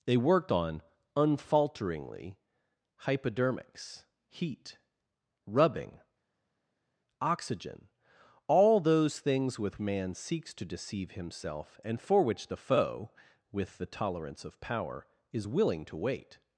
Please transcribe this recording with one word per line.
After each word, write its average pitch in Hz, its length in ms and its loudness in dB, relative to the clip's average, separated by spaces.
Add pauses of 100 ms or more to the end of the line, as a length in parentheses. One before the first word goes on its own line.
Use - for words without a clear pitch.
They 123 120 4
worked 160 340 2
on 82 300 0 (340)
unfalteringly 101 1200 0 (580)
hypodermics, 127 1080 -4 (220)
heat, - 500 -8 (680)
rubbing, 107 540 0 (1200)
oxygen, 107 680 -4 (580)
all 202 320 6
those 156 400 4
things 135 400 0
with 104 220 -4
man 98 340 0
seeks - 400 -6
to 104 120 -10
deceive 87 460 -8
himself, 82 720 -10
and 113 160 -4
for 196 220 4
which 110 260 0
the 90 80 -6
foe, 98 540 0 (420)
with 101 260 -6
the 90 80 -6
tolerance 85 580 -6
of - 160 -16
power, 78 480 -6 (240)
is 104 160 -6
willing 110 380 0
to - 120 -12
wait. 110 420 -6 (180)